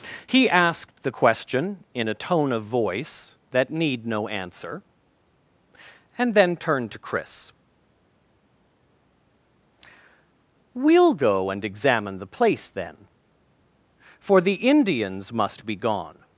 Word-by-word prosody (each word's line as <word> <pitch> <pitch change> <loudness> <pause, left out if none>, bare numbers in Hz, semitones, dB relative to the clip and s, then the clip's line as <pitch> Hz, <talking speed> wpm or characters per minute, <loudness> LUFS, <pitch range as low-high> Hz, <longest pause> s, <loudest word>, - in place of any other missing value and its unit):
He 255 -2 +5
asked 175 -2 +2
the - - -2
question 195 +1 0
in 115 -3 -3
a 110 - -2
tone 150 -7 -1
of 115 -2 -3
voice 115 +1 -4
that 130 +1 +1
need 145 -8 -2
no 110 -1 -3
answer, 95 -4 -9 1.3
and 240 -2 0
then 180 -5 +5
turned 140 -9 -2
to - - -13
Chris. - - -8 3.2
"We'll 320 +5 +6
go 95 -1 +1
and 100 +2 -7
examine 105 -2 0
the 100 - -12
place, - - 0
then, - - -11 1.1
for 195 -2 +5
the 195 +2 +1
Indians 120 - +1
must 105 -2 -3
be 110 -1 -5
gone." 90 - -5
130 Hz, 115 wpm, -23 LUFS, -, 3.2 s, We'll